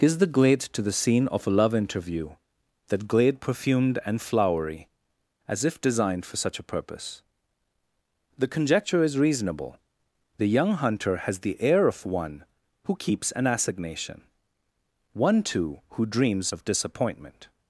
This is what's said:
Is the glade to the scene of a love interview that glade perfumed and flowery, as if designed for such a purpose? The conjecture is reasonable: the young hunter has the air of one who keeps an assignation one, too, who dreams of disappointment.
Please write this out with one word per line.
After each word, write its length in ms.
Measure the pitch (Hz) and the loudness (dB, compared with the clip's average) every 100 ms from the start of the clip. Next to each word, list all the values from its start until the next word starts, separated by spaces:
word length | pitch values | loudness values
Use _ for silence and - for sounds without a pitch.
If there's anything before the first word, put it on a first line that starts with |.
Is 160 | 147 165 | 4 4
the 80 | |
glade 360 | 190 135 131 131 | 2 6 6 4
to 200 | - - | 0 -4
the 160 | 104 98 | -2 0
scene 300 | - 120 131 | 2 2 2
of 180 | 101 | 0
a 60 | - | 2
love 240 | 98 110 | 4 4
interview 560 | 113 101 98 87 82 78 - _ _ _ _ _ | 2 -2 -4 -4 -6 -6 -12 _ _ _ _ _
that 200 | 101 104 | -4 2
glade 320 | 113 127 135 | 4 4 2
perfumed 600 | - 123 - 127 131 120 | -6 -4 0 2 2 0
and 160 | 104 113 | -2 -6
flowery, 680 | - 113 95 82 78 80 - _ _ _ _ _ - | 0 2 2 2 -2 -8 -16 _ _ _ _ _ -8
as 160 | 101 | -2
if 160 | 143 - | -2 0
designed 460 | 135 117 101 90 | 0 2 0 -2
for 120 | - - | -6 -6
such 200 | 92 - | -6 -6
a 60 | |
purpose? 580 | - 85 - - - - _ _ _ _ _ _ _ _ _ _ _ | -8 -8 -8 -14 -14 -18 _ _ _ _ _ _ _ _ _ _ _
The 120 | - 131 | -6 -4
conjecture 560 | 156 143 185 208 180 | -2 2 2 2 0
is 160 | 160 139 | 2 2
reasonable: 580 | 151 135 98 76 65 - _ _ _ _ _ - | 2 2 -2 -4 -10 -12 _ _ _ _ _ -2
the 100 | 104 | 2
young 260 | 117 190 | 4 2
hunter 560 | 185 131 107 101 90 - | 0 -2 0 -2 -2 -4
has 120 | 92 | -4
the 140 | 104 - | -6 -2
air 280 | 120 185 160 | 2 4 2
of 160 | - | 0
one 420 | 98 92 80 76 - _ _ _ | -4 -4 -4 -10 -18 _ _ _
who 100 | - | -6
keeps 380 | 190 - 104 - | -4 -2 -2 -2
an 140 | - 127 | 0 0
assignation 760 | 117 - 95 85 78 - 73 _ _ _ _ _ _ _ _ _ | 0 -2 -4 -8 -8 -12 -14 _ _ _ _ _ _ _ _ _
one, 320 | 104 151 220 | 0 2 2
too, 380 | 202 104 80 71 _ - | 2 -2 -2 -6 _ -4
who 80 | 110 | -2
dreams 480 | 110 131 98 90 | 2 0 0 -4
of 140 | 87 | -6
disappointment. 840 | - 101 - - 120 - 71 _ - _ | -4 -2 -4 -4 -4 -4 -18 _ -20 _